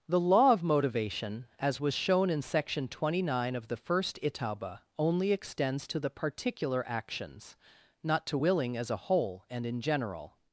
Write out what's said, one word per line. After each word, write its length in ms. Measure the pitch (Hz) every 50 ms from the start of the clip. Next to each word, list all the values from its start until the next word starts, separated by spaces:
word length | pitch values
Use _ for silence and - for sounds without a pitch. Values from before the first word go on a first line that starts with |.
| _
The 120 | - 170 180
law 320 | 175 180 185 214 262 277
of 120 | 233 185 165
motivation, 840 | 165 151 147 139 131 110 117 110 101 - - 117 104 104 117 127 _ _ -
as 200 | 135 143 131 -
was 140 | 143 147 135
shown 380 | - - - 185 185 190 185
in 100 | 165 151
section 460 | 135 - - 156 147 - - 160 135
twenty 400 | 120 - - 156 151 165 185 185 165
nine 280 | 131 123 123 127 127
of 120 | 123 110
the 100 | 113 120
first 420 | 113 _ - 175 185 190 - - - -
itauba, 560 | 147 - - 135 110 107 104 107 92 87 - _ _ _
only 360 | - 156 165 170 180 190 202
extends 560 | 202 196 - - - - 143 131 131 143 - -
to 100 | - 156
the 120 | 139 139
particular 760 | _ - - 151 - - - 254 240 - 170 139 127 127 120
actions, 680 | - 120 113 - - - - 104 76 69 107 - - - _ _ - - - _ _ _ _
not 240 | - 156 156 160 _
to 120 | - 151
willing 420 | 139 143 175 190 170 131 120 123
as 140 | 117 120 -
a 160 | 113 98 -
whole 380 | - 190 175 127 98 90 98 _ _
and 200 | 123 123 117 117
in 120 | 120 120
general. 540 | 113 156 151 139 123 104 90 80 76 - _ _ _ _